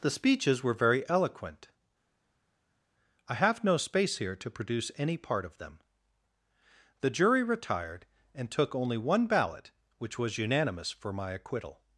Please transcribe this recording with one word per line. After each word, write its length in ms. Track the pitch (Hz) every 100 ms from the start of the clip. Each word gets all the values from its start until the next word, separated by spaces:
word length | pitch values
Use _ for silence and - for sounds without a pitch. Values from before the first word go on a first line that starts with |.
The 100 | 151
speeches 520 | - 262 269 143 127
were 100 | 131
very 340 | 113 117 127 131
eloquent. 600 | 180 170 - 87 78 - _ _ _ _ _ _ _ _ _ _ _ _ _ _ _ -
I 80 |
have 300 | 120 196 226
no 140 | 202 165
space 400 | - 190 196 -
here 180 | 95
to 160 | 92 120
produce 400 | - 104 117 113 -
any 200 | 147 165
part 280 | - 110
of 120 | 87 _
them. 220 | 76 78 _ _ _ _ _ _ _ _ _ _ _ _
The 100 | 135
jury 320 | 143 196 254
retired 600 | 240 226 - 95 82 87 - _ _
and 160 | 139 120
took 240 | - 147
only 220 | 131 127 117
one 300 | 120 202 233
ballot, 440 | 202 92 78 - _ _ _
which 200 | 113 -
was 200 | 117 110
unanimous 520 | 107 139 147 87 85
for 220 | - 104
my 180 | 98 95
acquittal. 500 | 95 - 120 76 69 _